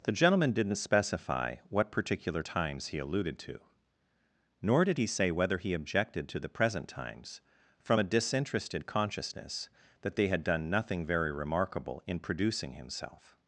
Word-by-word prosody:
The - - +1
gentleman 170 - +6
didn't 105 -2 +1
specify 65 -13 +1
what - - +2
particular - - -1
times 75 -6 -3
he 80 - -5
alluded 80 +5 -2
to; - - -11 1.0
nor 125 - +6
did 185 -7 +1
he 120 - +2
say 100 -5 +2
whether 90 +3 +2
he 90 +1 -3
objected 75 -4 -1
to - - -5
the - - -8
present 110 -7 +1
times, - - -10 0.4
from 115 -2 +4
a 105 - +5
disinterested 115 +6 0
consciousness 105 -1 -3 0.3
that - - -4
they 105 -2 +4
had 90 -4 +1
done 80 -1 0
nothing 100 -5 0
very 80 -2 +1
remarkable 80 +6 -2
in 90 - -3
producing 105 - -1
himself. 60 +2 -10
95 Hz, 155 wpm, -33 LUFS, 80-110 Hz, 1.0 s, gentleman